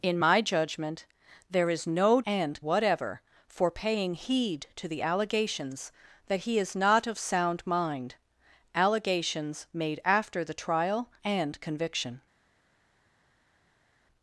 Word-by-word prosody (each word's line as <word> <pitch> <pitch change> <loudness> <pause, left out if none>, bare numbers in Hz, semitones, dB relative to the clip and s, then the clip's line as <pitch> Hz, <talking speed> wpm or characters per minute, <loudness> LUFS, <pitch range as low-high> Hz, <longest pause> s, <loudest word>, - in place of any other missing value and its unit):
In 175 -2 +2
my 170 +5 +7
judgment 160 -5 -2 0.5
there 180 -2 +3
is 165 0 -2
no 200 +9 +5
and 170 -8 -1
whatever 190 +7 +1 0.3
for 175 -2 0
paying 205 -4 -1
heed 220 - -1
to 180 - -8
the 160 - -5
allegations 180 -6 -1 0.4
that 195 -2 -1
he 230 +2 0
is 195 +1 -2
not 210 +4 +5
of 225 -3 -4
sound 175 -2 0
mind, 155 -8 -2 0.6
allegations 170 -6 +1
made 155 -2 -3
after 190 -3 +3
the 155 0 -8
trial 185 +8 -1
and 175 -8 -1
conviction. 155 -6 -4
175 Hz, 120 wpm, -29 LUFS, 160-205 Hz, 0.6 s, my